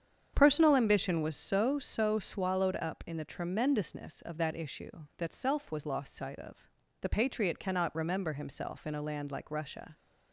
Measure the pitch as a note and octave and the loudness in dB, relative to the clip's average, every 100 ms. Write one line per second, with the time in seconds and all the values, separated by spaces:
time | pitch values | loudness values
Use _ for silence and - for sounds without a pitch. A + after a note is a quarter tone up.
0 | _ _ _ - D4 - D#4+ C#4 A3 G#3 | _ _ _ 6 8 8 6 6 6 4
1 | - E3+ D#3 D3+ - G3 A#3+ C#4+ - - | 4 0 0 -2 0 2 2 0 -2 0
2 | G#3+ G#3+ - - F#3 F#3+ F#3+ F#3 D#3+ - | 0 0 -2 -2 0 2 2 0 -4 -6
3 | - E3 D#3 - F3 F#3+ C4+ B3+ E3+ - | -8 -6 -6 -4 -2 2 2 2 0 -6
4 | - - - D#3 D#3+ D#3 D#3 - - E3+ | -12 -10 -10 -2 -2 0 -8 -8 -10 -12
5 | D3+ - E3 - - G3 - D3+ D3 C3+ | -16 -6 -6 -2 0 -2 -2 -6 -2 -4
6 | C#3+ - C3+ C#3+ - - - _ _ _ | -4 -6 -6 -8 -12 -14 -20 _ _ _
7 | - G3+ B3+ - F#3+ - - F#3 F3 E3 | -2 2 0 2 0 0 -2 0 0 0
8 | D#3+ F#3+ E3+ C#3+ C#3 - - - D#3 D3+ | 0 0 -2 -4 -6 -4 -6 -4 -6 -4
9 | D3+ D3 C#3+ C#3 - D3+ C#3+ - - D3+ | -4 -4 -4 -8 -4 -4 -4 -10 -12 -18
10 | _ _ _ | _ _ _